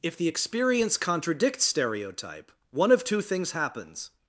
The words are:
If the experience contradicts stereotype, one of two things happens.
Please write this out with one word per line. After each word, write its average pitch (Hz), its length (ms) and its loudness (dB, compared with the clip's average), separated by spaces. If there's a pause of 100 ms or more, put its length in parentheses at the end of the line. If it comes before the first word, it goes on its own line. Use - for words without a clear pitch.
If 165 140 -4
the 170 100 0
experience 233 680 0
contradicts 170 680 0
stereotype, 101 840 -4 (180)
one 175 200 2
of 247 140 6
two 208 160 0
things 185 320 -2
happens. 113 600 -6 (160)